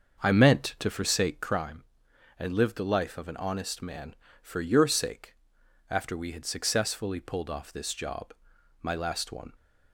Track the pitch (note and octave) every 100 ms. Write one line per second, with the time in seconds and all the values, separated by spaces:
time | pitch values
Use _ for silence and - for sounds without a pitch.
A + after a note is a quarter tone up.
0 | _ _ G2 G2+ C3+ A#2 - - G2+ -
1 | F#2+ - F2+ - - F#2 D#2 D#2 - _
2 | _ _ - - F#2 F#2 A#2 - F#2+ G2+
3 | E2+ - E2 - F#2+ F#2+ F#2 - F2+ D#2+
4 | D2 - - - - F2+ E2+ B2+ D#3 -
5 | - - - _ _ _ _ _ _ F#2+
6 | - E2+ E2+ E2 - F2+ - A2+ G#2+ -
7 | G2+ F2+ - F#2 D#2+ D2 - - - -
8 | C#2+ - - - - _ _ _ E2 E2+
9 | E2+ - - - - - _ _ _